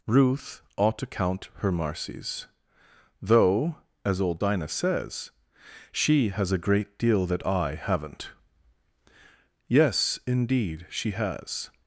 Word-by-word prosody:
Ruth 130 +3 +3
ought 105 +2 +3
to - - -5
'count 95 -6 -3
her 100 - 0
marcies,' 80 -3 -4 0.7
though, 115 - +4 0.3
as 95 -1 +1
old 85 -3 -1
Dinah 100 -6 0
says. - - -2 0.6
She 150 -7 +4
has 100 -1 -2
a 90 -3 0
great 100 0 +1
deal 110 -6 +3
that 90 -1 -2
I 90 -6 0
haven't. 75 -3 -4 1.4
Yes, - - +4
indeed, 120 -9 0
she 110 - -3
has! - - -4
100 Hz, 115 wpm, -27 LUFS, 90-115 Hz, 1.4 s, though